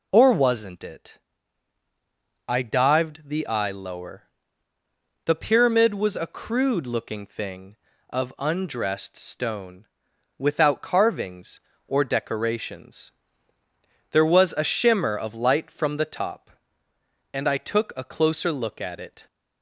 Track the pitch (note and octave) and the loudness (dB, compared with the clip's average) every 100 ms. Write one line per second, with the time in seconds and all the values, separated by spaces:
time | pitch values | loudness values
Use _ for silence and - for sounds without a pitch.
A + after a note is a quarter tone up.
0 | _ G3+ C4 F#3 C3 A#2+ G#2 F2+ F2+ D#2 | _ 6 6 6 4 2 -6 -10 -12 -12
1 | - - _ _ _ _ _ _ _ _ | -18 -20 _ _ _ _ _ _ _ _
2 | _ _ _ _ - B2 A#2+ C3 C3+ D#3 | _ _ _ _ -2 -2 0 2 4 4
3 | D#3+ D3 D3 D3+ - A2 G#2 G2 F#2+ F2+ | 2 -8 -6 -6 -2 -2 -2 -4 -8 -8
4 | F2 F#2+ _ _ _ _ _ _ _ _ | -10 -14 _ _ _ _ _ _ _ _
5 | _ _ - D#3+ - A3+ A#3+ A3+ A3+ G3+ | _ _ -2 -2 2 4 4 4 2 2
6 | G#3 F3+ E3 - - A#3+ C4+ G#3 B2+ A#2 | -2 -2 -8 -10 -4 -2 0 0 -2 -6
7 | - G#2+ G2+ - G2+ F#2 F#2+ G#2+ _ _ | -4 -10 -10 -8 -6 -8 -16 -20 _ _
8 | _ B2+ B2+ - C#3+ F3 F#3+ B2 G2 G2 | _ -6 -6 -4 -2 -2 -4 -2 -2 -2
9 | - - - - A#2+ G#2+ F#2 F#2 G#2 _ | -6 -8 -10 -6 -4 -4 -10 -16 _ _
10 | _ _ _ _ C#3 - D3+ C#3 - F#3 | _ _ _ _ -2 4 2 2 0 2
11 | A3 D#3 F#2+ F2+ F2 - _ _ _ C#3 | 2 0 -6 -8 -14 -14 _ _ _ -2
12 | C#3 A#2+ - A2 A#2 A#2 - F2 - - | 0 -2 -2 -4 -2 -2 -8 -12 -14 -14
13 | - _ _ _ _ _ _ _ _ _ | -14 _ _ _ _ _ _ _ _ _
14 | _ D#3 D#3+ F3+ F#3 - D#3 - A#3 G#3+ | _ 2 4 4 4 0 -2 2 2 2
15 | C3 G#2 A2 A2+ A#2+ D3 - - D3 D3 | 0 -4 -6 -2 2 2 -2 -4 -4 -2
16 | D#3 - F#2 F2 _ _ _ _ _ _ | -4 -4 -6 -8 _ _ _ _ _ _
17 | _ _ _ C3+ C#3 C#3 - G#3 A3 - | _ _ _ -4 -2 -2 0 -2 -2 -10
18 | - - D#3+ D#3+ F3 D3 A2 - F#2+ F2 | -12 0 0 2 -2 -2 -4 -4 -8 -8
19 | F#2 - - _ _ _ | -12 -16 -20 _ _ _